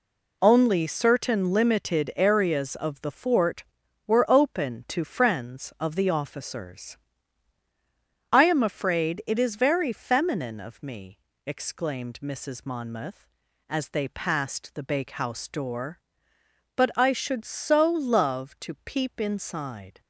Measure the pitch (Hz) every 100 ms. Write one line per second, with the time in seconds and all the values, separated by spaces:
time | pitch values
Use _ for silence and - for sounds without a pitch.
0 | _ _ _ _ 196 240 247 185 160 -
1 | 233 247 - 214 185 196 233 214 - 165
2 | 147 - 190 214 185 147 139 - 156 139
3 | 147 - 254 233 170 - - _ _ _
4 | - 226 - 262 294 - 139 117 - -
5 | 160 - 247 156 120 127 - _ 160 160
6 | 190 156 143 - - 123 90 - - -
7 | _ _ _ _ _ _ _ _ _ _
8 | _ _ _ 247 330 311 214 - 190 170
9 | 160 175 - 220 247 208 262 349 302 -
10 | - 247 349 214 123 110 98 - 143 113
11 | 92 - _ _ - 147 - - 165 131
12 | 123 117 143 135 - 123 135 123 117 113
13 | 143 - _ _ _ _ _ 156 - 156
14 | 139 - 185 156 139 - - - 135 143
15 | 131 - 135 143 - 156 131 120 135 175
16 | _ _ _ _ _ _ _ - 254 240
17 | 262 254 - 254 - - - 302 330 339
18 | 262 220 143 131 135 - - 147 - 269
19 | 262 - 208 202 - 170 139 110 95 -